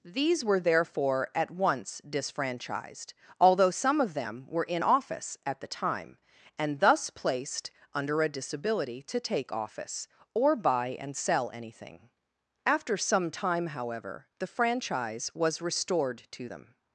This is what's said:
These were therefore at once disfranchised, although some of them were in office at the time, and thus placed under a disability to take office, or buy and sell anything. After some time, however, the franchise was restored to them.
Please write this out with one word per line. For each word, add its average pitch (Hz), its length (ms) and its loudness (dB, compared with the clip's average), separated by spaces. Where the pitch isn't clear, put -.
These 285 400 0
were 202 160 4
therefore 160 760 2
at 160 160 0
once 170 560 0
disfranchised, 131 1040 -6
although 185 300 8
some 277 320 2
of 190 140 0
them 123 340 -4
were 165 140 -2
in 170 200 -2
office - 640 0
at 139 140 -4
the - 80 -12
time, 120 500 -4
and 147 220 -2
thus 214 300 4
placed - 600 -4
under 147 280 0
a 156 80 2
disability 143 760 -4
to - 160 -4
take 170 320 -2
office, - 560 -6
or 285 220 4
buy 131 440 0
and 139 180 -8
sell 139 340 0
anything. 113 580 -14
After 262 300 2
some 180 340 0
time, 175 380 -2
however, 120 600 -8
the 185 80 -4
franchise 160 880 -2
was 160 280 0
restored 160 680 -2
to 123 160 -10
them. 82 300 -14